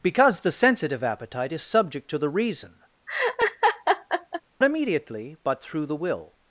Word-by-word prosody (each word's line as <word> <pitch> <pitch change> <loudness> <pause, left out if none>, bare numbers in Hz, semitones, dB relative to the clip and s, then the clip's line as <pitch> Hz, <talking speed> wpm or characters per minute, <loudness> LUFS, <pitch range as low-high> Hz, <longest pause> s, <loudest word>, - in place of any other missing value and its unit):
Because 250 +2 +5
the 180 - 0
sensitive 160 - +4
appetite 125 +3 -5
is 160 - -3
subject 175 - +2
to 150 - -3
the 150 0 -2
reason, 215 +7 -3 1.8
immediately 155 - -1
but 135 -1 -2
through 150 +2 -6
the 150 +1 -5
will. 175 +4 -6
155 Hz, 130 wpm, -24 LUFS, 140-220 Hz, 1.8 s, Because